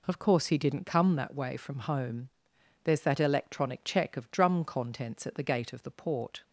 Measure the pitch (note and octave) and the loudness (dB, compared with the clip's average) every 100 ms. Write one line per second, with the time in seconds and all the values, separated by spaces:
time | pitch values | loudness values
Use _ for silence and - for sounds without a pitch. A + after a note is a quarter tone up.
0 | - F3+ - F3 - D3+ C#3+ C#3+ F#3 E3+ | -4 0 4 4 4 2 2 -2 0 4
1 | F#3 D#3 C3 C#3 B2+ - - C#3 A#2+ C#3 | 4 2 -2 -6 -6 -8 -8 -8 -2 -2
2 | B2 A#2+ B2+ _ _ _ _ _ - D3+ | -2 -6 -10 _ _ _ _ _ 0 2
3 | D#3 C#3 D3 C#3+ - - C3+ B2 - F#3+ | 2 2 2 2 -2 -4 -4 -4 -2 0
4 | - - A#2 - F3+ F3+ D#3 C3+ A#2+ A#2 | 0 -6 -6 2 4 4 0 -4 -4 -6
5 | A#2 A2+ - - C#3 B2 A2+ B2 B2 - | -8 -8 -8 -6 -2 -2 -4 -10 -14 -10
6 | - C3+ A2 - _ | -6 -4 -6 -12 _